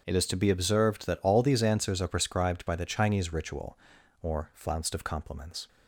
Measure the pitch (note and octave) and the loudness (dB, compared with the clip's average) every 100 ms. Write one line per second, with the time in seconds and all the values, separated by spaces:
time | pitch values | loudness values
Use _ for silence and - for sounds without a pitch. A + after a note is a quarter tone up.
0 | - F2+ - F#2 G2+ F#2 F2+ G#2+ A2 G#2 | 2 0 2 2 2 2 2 4 2 0
1 | - E2+ F#2+ G#2+ C3 B2+ A2 G#2 - F#2+ | -4 0 4 4 4 4 4 2 0 -2
2 | F2+ F2 - F2+ F2+ E2+ - E2 E2+ - | -2 -2 -2 0 0 0 -4 -4 -4 0
3 | G#2+ G2+ E2 E2 - C#2+ - - - - | 2 2 -2 -4 -6 -10 -10 -16 -20 -20
4 | _ _ E2 D#2 D2 - - D#2+ D#2+ - | _ _ -4 -4 -6 -8 -4 -4 -4 -6
5 | - D#2 - - D#2 - - _ | -6 -8 -8 -12 -10 -14 -16 _